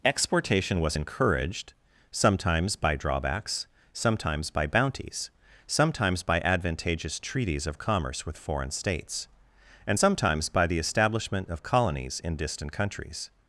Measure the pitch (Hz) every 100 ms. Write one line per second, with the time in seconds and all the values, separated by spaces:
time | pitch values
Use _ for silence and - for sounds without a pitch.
0 | 131 - - 175 - 95 - 92 80 78
1 | 76 - 127 71 73 - - _ _ _
2 | _ - 110 95 90 82 95 - 80 73
3 | 71 67 67 90 - - - _ _ -
4 | 117 110 80 76 76 - 76 110 135 -
5 | - - - _ _ - - - 147 -
6 | 98 90 - 85 87 92 87 82 - 82
7 | 80 - - 135 107 71 78 73 - 101
8 | 65 - - - - 71 67 - 104 85
9 | - - - _ _ _ - - - 104
10 | 196 190 101 78 - 95 85 85 78 -
11 | 110 110 - 98 92 82 - 127 113 71
12 | 64 - 85 78 73 - 73 - 101 -
13 | - - - _